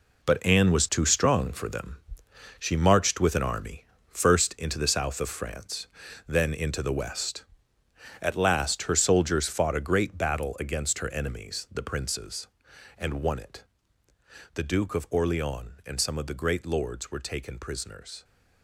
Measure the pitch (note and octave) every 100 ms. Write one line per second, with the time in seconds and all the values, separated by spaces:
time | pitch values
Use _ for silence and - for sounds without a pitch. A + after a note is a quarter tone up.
0 | _ _ - E2+ F2 F#2+ F#2+ D#2 - -
1 | D#2 - C3+ A#2+ B1 - G#1+ - - -
2 | - - _ - - - - D#2+ F2+ G2
3 | - - F2 - B1+ A1+ G#1 - _ _
4 | _ - F2 F2 - - D#2+ D2+ D2+ -
5 | C#2 - C#2+ - A1+ - - - - -
6 | - - - D#2+ D#2+ D2+ D#2 D2 C#2 C2+
7 | A#1+ - - - - - _ _ _ _
8 | - - E2+ F#2 F#2 E2 C#2+ - - E2
9 | - F#2 D#2+ D#2+ - - D#2 D2 C#2+ F#2+
10 | G#2 F2 D#2+ D2+ C#2 - C#2+ D#2 D2 -
11 | C2 C#2+ C#2+ A#1 G1+ - - F2+ - D2
12 | B1+ - A1 - - _ _ - - -
13 | E2 C#2+ D#2 C#2 G1+ - _ _ _ _
14 | _ _ _ - - - D2 F#2 G#2 E2+
15 | - E2+ E2+ E2+ D2 B1 A#1+ - - C#2
16 | - D#2 D2 C#2+ E2 F2 E2+ D#2+ B1 B1
17 | - D2 - D2 C2+ C2 - C2+ - G1+
18 | - - _ _ _ _